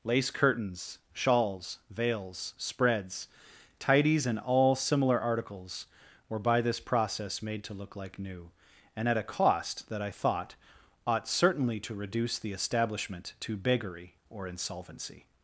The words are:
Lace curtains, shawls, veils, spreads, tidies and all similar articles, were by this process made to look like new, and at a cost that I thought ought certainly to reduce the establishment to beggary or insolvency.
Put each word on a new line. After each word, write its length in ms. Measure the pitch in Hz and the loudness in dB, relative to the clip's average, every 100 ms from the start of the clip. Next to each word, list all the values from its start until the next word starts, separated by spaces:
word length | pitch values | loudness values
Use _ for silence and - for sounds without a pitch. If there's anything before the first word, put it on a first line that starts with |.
Lace 280 | 113 127 131 | 2 2 2
curtains, 640 | - 139 117 101 90 - - _ | 2 2 4 -4 -6 -12 -14 _
shawls, 640 | - 139 120 107 95 - - _ | -2 4 4 4 -2 -10 -14 _
veils, 600 | 101 120 110 95 92 - - | -2 -2 -2 -6 -10 -12 -10
spreads, 720 | - - 123 110 92 - - - - - - _ | -10 2 2 2 -2 -12 -14 -20 -20 -20 -20 _
tidies 460 | - 139 151 156 | 4 6 6 2
and 140 | 127 110 | 2 -4
all 340 | 123 131 131 | 2 4 4
similar 460 | 135 - 143 131 120 | 4 2 2 4 2
articles, 640 | 120 117 - 98 92 - - - - - _ | 2 -2 -4 -12 -12 -12 -14 -20 -20 -20 _
were 120 | 110 | 0
by 200 | 110 120 | 4 4
this 200 | 120 113 | 2 -2
process 640 | - 120 107 - 101 - | 0 0 0 -4 -6 -6
made 200 | 110 107 | -6 -6
to 100 | - | -8
look 220 | 98 98 | -10 -10
like 220 | 101 95 - | -8 -10 -8
new, 320 | 98 90 85 _ _ - _ | -8 -8 -12 _ _ -20 _
and 120 | - 117 | -2 2
at 100 | 113 | 2
a 60 | |
cost 680 | - - 180 85 - - - | 0 2 4 4 -2 -10 -6
that 120 | 107 | -4
I 80 | 101 | -4
thought 480 | - 131 90 92 - - - _ _ - | 0 0 0 -6 -16 -20 -20 _ _ 0
ought 220 | 113 - | 0 0
certainly 520 | - 180 151 123 110 | 4 4 4 0 0
to 140 | - | -6
reduce 440 | 104 101 113 117 - | -6 -4 -2 -2 -4
the 160 | 107 | -6
establishment 800 | 98 - 117 117 107 - 90 - - | -4 0 2 2 -2 -6 -8 -10 -12
to 160 | - 104 | -6 -2
beggary 560 | 95 123 107 85 87 _ _ | 0 0 -2 -10 -14 _ _
or 180 | 110 92 | -10 -8
insolvency. 760 | 87 - 90 87 82 - 82 _ _ | -6 -8 -8 -10 -12 -12 -14 _ _